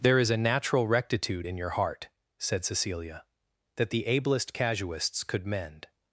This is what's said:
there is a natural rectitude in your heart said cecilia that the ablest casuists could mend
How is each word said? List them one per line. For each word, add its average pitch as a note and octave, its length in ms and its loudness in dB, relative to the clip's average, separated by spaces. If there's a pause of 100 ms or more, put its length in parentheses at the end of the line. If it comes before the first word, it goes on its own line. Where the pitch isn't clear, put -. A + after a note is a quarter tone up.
there B2+ 160 8
is A#2+ 140 4
a A2+ 60 4
natural A#2 500 2
rectitude G#2+ 600 0
in F2+ 120 -6
your F2 140 -4
heart - 380 -2 (300)
said F#2+ 260 -2
cecilia E2+ 600 -6 (500)
that A#2 160 -2
the A2+ 160 -2
ablest C3+ 460 0
casuists F#2+ 760 -4
could F2+ 180 -4
mend E2+ 440 -6 (240)